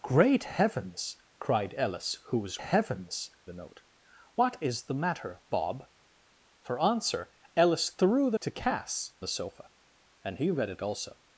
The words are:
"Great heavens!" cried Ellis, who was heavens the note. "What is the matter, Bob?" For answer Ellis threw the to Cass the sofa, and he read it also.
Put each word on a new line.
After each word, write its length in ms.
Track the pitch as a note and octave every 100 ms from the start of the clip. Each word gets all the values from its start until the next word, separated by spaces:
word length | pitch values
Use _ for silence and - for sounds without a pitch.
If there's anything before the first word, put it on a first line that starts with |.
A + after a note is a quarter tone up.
"Great 440 | - C3 A#3+ C#4
heavens!" 760 | - - A3 - F#2 F2 - - _ _
cried 380 | - A2+ G2 C3+
Ellis, 380 | A#2+ F2 - - -
who 100 | A#2+
was 200 | G2 -
heavens 760 | - G3 A3 F#2+ F2+ - - _ -
the 80 |
note. 280 | F2 E2 - _ _ _ - -
"What 240 | - B3 -
is 240 | C#3 A#2
the 100 | -
matter, 460 | C3+ F3+ E3 F#2+ F2+ _
Bob?" 360 | F#2+ E2 B2+ - _ _ _ _ _ _ _
For 200 | - B2
answer 480 | F3 A#3 - F2 F2 _ _
Ellis 360 | - F3 D#3+ -
threw 380 | - F#3 B3+ C4+
the 100 | G#3+
to 100 | -
Cass 680 | - - - - - - _
the 40 | F#2
sofa, 440 | - F2+ - - _ _ _ _ _
and 140 | G2+ F#2
he 140 | E3
read 180 | D#3 G#2+
it 140 | F2+
also. 360 | G2+ G#2 - - _